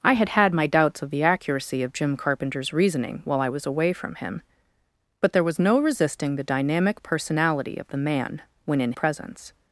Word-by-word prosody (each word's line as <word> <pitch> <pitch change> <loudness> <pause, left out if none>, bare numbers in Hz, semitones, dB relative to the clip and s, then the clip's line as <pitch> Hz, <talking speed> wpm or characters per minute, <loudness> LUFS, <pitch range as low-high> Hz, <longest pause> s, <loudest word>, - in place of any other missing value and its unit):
I 255 - +7
had 220 -5 +2
had 205 -4 +5
my 155 -2 +2
doubts 155 0 +3
of 140 -1 -8
the 145 +2 -2
accuracy 140 -6 +1
of 125 +1 -5
Jim 145 -2 -1
Carpenter's 135 0 -3
reasoning 160 - 0
while 140 -2 -1
I 130 - 0
was 145 +3 -6
away 160 +6 +1
from - - -10
him, - - -8 0.8
but 195 -2 +3
there 180 -2 +5
was 165 -2 -2
no 210 +8 +5
resisting 155 - 0
the 140 - -5
dynamic 150 +9 0
personality 155 -3 -1
of - - -10
the 140 - -7
man 140 -2 -2 0.2
when 145 -3 0
in 120 -1 -1
presence. 155 +4 -5
150 Hz, 200 wpm, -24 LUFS, 140-170 Hz, 0.8 s, I